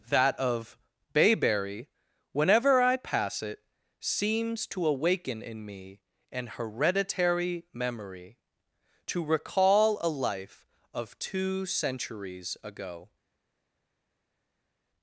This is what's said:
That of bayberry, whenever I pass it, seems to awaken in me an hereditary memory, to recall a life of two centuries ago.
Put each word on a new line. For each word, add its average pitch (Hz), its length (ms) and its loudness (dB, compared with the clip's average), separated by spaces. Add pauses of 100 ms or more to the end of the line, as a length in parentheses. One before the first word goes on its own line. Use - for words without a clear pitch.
That 135 300 2
of 120 400 -2 (360)
bayberry, 127 720 2 (440)
whenever 226 480 4
I 254 160 4
pass 110 460 -2
it, 107 180 -6 (400)
seems 226 680 -2
to 175 180 -2
awaken 147 560 0
in 110 240 -8
me 98 360 -12 (300)
an 123 140 -6
hereditary 175 1300 0
memory, 107 640 -6 (720)
to 170 160 -2
recall 196 760 4
a 175 60 0
life 113 580 -4 (280)
of 120 240 -6
two 190 480 -4
centuries 101 960 -6
ago. 92 460 -10 (1900)